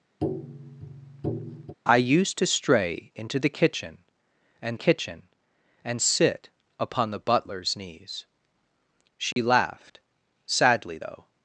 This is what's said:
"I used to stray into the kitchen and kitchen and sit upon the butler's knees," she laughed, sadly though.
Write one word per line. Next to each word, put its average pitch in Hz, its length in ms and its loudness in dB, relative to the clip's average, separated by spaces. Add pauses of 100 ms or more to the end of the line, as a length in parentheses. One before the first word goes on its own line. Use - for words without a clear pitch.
(1900)
"I 117 60 8
used 131 440 2
to 185 80 2
stray - 680 0
into 110 240 -6
the 143 80 0
kitchen - 520 0 (600)
and 117 160 -6
kitchen 101 500 0 (600)
and 120 160 -4
sit - 520 2 (280)
upon 113 320 -2
the 101 80 -6
butler's 98 560 0
knees," 92 520 -12 (920)
she - 240 -2
laughed, 113 600 0 (440)
sadly 113 540 2
though. - 300 -12 (180)